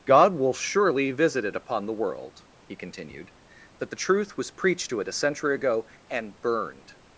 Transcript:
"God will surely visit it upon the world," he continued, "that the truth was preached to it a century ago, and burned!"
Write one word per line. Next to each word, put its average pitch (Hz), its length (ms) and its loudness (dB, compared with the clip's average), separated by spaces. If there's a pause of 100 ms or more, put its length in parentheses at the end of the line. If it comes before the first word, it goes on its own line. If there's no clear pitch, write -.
"God 160 280 8
will 131 200 2
surely 139 580 0
visit 131 340 0
it 92 100 -4
upon 101 300 -4
the 110 80 -6
world," 71 500 -6 (220)
he 101 100 -12
continued, 85 560 -14 (480)
"that 127 100 -8
the - 60 -10
truth 202 420 0
was 131 140 -6
preached - 400 -2
to 110 120 -4
it 90 80 -4
a 95 40 -8
century 147 420 -2
ago, 117 320 0 (220)
and 110 320 -8
burned!" 92 520 -4 (240)